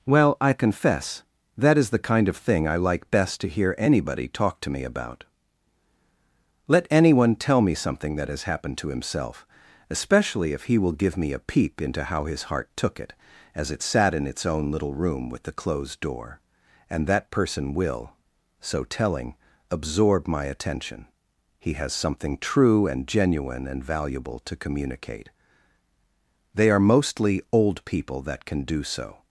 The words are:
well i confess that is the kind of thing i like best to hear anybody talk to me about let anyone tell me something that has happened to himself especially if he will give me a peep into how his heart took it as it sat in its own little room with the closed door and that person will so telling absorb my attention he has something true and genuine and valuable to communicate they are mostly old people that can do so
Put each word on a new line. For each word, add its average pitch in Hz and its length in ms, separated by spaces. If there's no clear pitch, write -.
well 147 360
i 139 120
confess 104 680
that 147 220
is 135 140
the 110 80
kind 113 280
of 90 80
thing 82 320
i 78 80
like 90 360
best 98 300
to 98 60
hear 95 300
anybody 78 500
talk - 340
to - 80
me 67 140
about 60 420
let 175 220
anyone 143 460
tell 131 260
me 90 140
something 76 400
that 73 120
has 71 160
happened 78 360
to - 80
himself 64 580
especially 107 600
if 67 100
he 117 160
will 90 120
give 85 260
me 76 160
a 65 60
peep - 440
into 71 220
how 76 200
his 76 180
heart 67 320
took - 240
it - 140
as 76 160
it 76 140
sat 98 320
in 71 100
its 67 180
own 78 280
little 73 240
room 69 340
with 60 140
the - 80
closed 71 480
door 62 400
and 82 160
that 98 240
person 73 460
will 69 380
so 73 240
telling 67 520
absorb 85 580
my 73 180
attention 67 600
he 82 140
has 71 200
something 73 460
true 110 480
and 65 200
genuine 71 600
and 67 160
valuable 65 640
to - 100
communicate 67 720
they 107 160
are 101 80
mostly 107 720
old 104 340
people 67 380
that 69 220
can 71 180
do 76 200
so 57 360